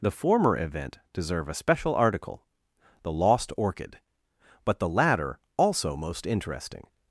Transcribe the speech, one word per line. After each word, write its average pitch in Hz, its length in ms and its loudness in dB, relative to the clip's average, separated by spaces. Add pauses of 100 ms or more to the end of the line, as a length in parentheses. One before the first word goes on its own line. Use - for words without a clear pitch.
The 101 100 2
former 160 460 2
event 73 400 -6 (160)
deserve 82 340 -2
a 76 60 -8
special 156 400 0
article, - 500 0 (600)
"The 82 80 -4
Lost 92 440 2
Orchid;" 92 440 -4 (680)
but 107 140 0
the 90 100 0
latter 92 500 2 (180)
also 170 380 2
most 80 300 -8
interesting. 85 640 -6 (220)